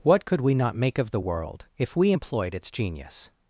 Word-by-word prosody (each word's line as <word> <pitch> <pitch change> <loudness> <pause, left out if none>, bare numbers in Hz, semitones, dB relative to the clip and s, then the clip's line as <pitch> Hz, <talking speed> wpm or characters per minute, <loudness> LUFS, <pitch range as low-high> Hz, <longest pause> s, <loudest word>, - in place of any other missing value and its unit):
What 200 +1 +6
could 180 -7 +1
we 135 +1 +4
not 120 -4 +1
make 125 +2 0
of 125 -6 0
the 110 - 0
world 85 -4 -5
if 125 - -2
we 190 +3 +5
employed 110 - 0
its 95 - -6
genius! 80 - -5
120 Hz, 225 wpm, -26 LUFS, 90-135 Hz, -, What